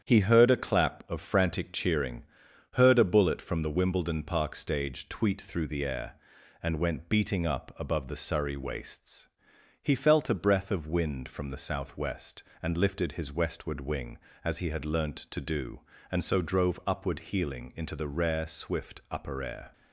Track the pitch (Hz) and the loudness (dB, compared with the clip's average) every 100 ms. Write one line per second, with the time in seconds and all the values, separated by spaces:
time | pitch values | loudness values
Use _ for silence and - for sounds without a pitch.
0 | - 117 98 117 120 123 - 98 78 - | 6 6 8 8 8 6 4 4 4 0
1 | - 82 - 98 92 92 82 - 92 78 | -8 -8 0 4 4 0 -6 -2 0 0
2 | 65 58 - _ _ _ _ - 127 120 | -2 -6 -14 _ _ _ _ 4 6 6
3 | 95 104 90 71 - 85 78 78 92 90 | 6 6 4 2 -4 -2 0 2 2 0
4 | 80 80 73 85 76 - - 73 69 65 | 0 -4 -2 -2 -2 -4 -4 -2 -2 -6
5 | - - 107 92 - 87 78 73 69 62 | -12 -2 -2 -2 -4 -4 -2 -2 -4 -4
6 | 57 - _ - - _ 85 80 85 76 | -8 -14 _ -20 -20 _ -4 0 0 -2
7 | - 107 101 95 85 65 - - 71 78 | 0 0 2 0 0 -2 -6 -10 -2 -2
8 | 65 73 - 78 73 69 65 57 55 - | -2 -4 -2 0 -2 -4 -6 -6 -10 -14
9 | - - - _ _ _ _ _ - 135 | -14 -14 -14 _ _ _ _ _ -2 2
10 | 151 156 - 101 101 95 - 92 76 85 | 4 4 4 2 4 2 2 -4 0 0
11 | 80 67 62 - 71 65 - 71 69 - | 0 -4 -8 -8 -6 -4 -4 -4 -6 -6
12 | 71 - - - - - 85 85 95 - | -6 -6 -12 -14 -18 -6 -2 2 2 2
13 | 85 - 69 71 82 - - 71 67 73 | -2 -2 -6 -2 -2 -2 -6 -6 -4 -4
14 | 58 58 _ - 85 82 87 78 73 80 | -6 -14 _ -8 -4 -2 -2 -4 -2 -2
15 | 78 69 - - 69 76 60 55 _ - | -2 -6 -8 -8 -4 -4 -4 -12 _ -20
16 | - 90 - 98 82 92 90 87 - 92 | -4 -2 0 0 2 2 2 0 -4 -4
17 | 95 82 - 98 76 64 62 - 80 73 | -4 -6 -4 -2 -2 -4 -10 -8 -8 -6
18 | 73 73 82 80 78 - - 85 - - | -4 -2 0 0 -4 -8 -4 -4 -4 -20
19 | _ 82 - 67 65 52 - _ _ | _ -8 -6 -6 -6 -10 -14 _ _